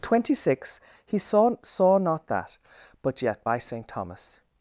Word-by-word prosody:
Twenty 235 +4 +3
six - - -7 0.2
He 210 - -2
saw 215 +4 +5
saw 190 0 +4
not 160 -4 -1
that. - - -5 0.5
But 135 0 -3
yet, 105 -1 -3
by 115 +2 -1
Saint 115 -1 -6
Thomas! 90 -5 -8
160 Hz, 155 wpm, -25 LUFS, -, 0.5 s, saw